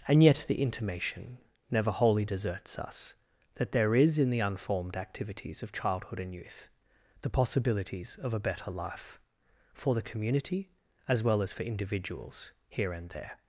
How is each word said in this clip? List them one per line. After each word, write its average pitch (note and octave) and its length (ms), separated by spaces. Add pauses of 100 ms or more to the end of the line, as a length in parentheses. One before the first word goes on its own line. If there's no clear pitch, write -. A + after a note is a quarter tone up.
And D3+ 160
yet D3+ 240
the - 140
intimation A2 760 (320)
never A2 220
wholly G#2+ 340
deserts G2 540
us - 360 (400)
that - 180
there A2 220
is D3+ 240
in C3 120
the A#2+ 100
unformed F#2 560
activities - 680
of G2+ 100
childhood - 480
and F#2 140
youth - 340 (540)
the A#2 80
possibilities A#2 920
of B2+ 100
a A2 80
better G2+ 300
life - 500 (540)
for C3 200
the A2+ 80
community C#3 680 (380)
as A#2+ 140
well A2 200
as F#2+ 100
for - 120
individuals G2 880 (160)
here F#2+ 240
and E2+ 180
there. - 280 (100)